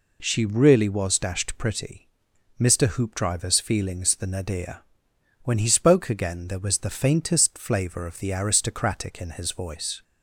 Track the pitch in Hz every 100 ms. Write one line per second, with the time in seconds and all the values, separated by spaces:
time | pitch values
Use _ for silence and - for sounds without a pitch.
0 | _ _ - - 107 107 147 123 107 101
1 | 95 - 95 90 - - 113 - - -
2 | _ _ _ _ _ - 120 - 127 -
3 | 117 - 90 87 90 - - 107 95 90
4 | 90 - 95 95 95 92 87 - _ _
5 | _ _ _ _ - 117 110 - 165 180
6 | - 104 87 87 87 95 101 95 98 -
7 | 131 160 - 165 - - - 104 90 87
8 | 85 - 95 92 104 - 110 - 110 92
9 | - - 87 - 87 - 87 78 - -
10 | _ _